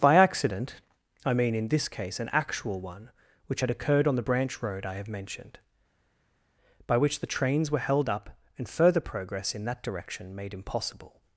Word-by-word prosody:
By 140 +2 +9
accident 190 +1 +5 0.5
I 125 - +3
mean, 120 -1 +3
in 110 0 -1
this 155 +4 +2
case, 100 0 -6
an 115 - -4
actual 120 -10 0
one 100 +6 -12 0.3
which 135 0 -3
had 130 - +1
occurred 145 +4 +3
on 140 - +4
the 120 - 0
branch 130 +2 0
road 95 -1 -4
I 95 0 -5
have 100 +2 -8
mentioned, 100 -2 -9 1.3
by 120 - +4
which 145 +2 +2
the - - -4
trains 145 +3 +1
were 150 - +2
held 135 +1 +2
up 100 0 -5 0.2
and - - -6
further 175 +1 +6
progress 95 - -4
in 105 -1 -7
that 120 +1 -4
direction 95 -4 -7
made 100 0 -8
impossible. 95 0 -6
120 Hz, 185 wpm, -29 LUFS, 100-140 Hz, 1.3 s, By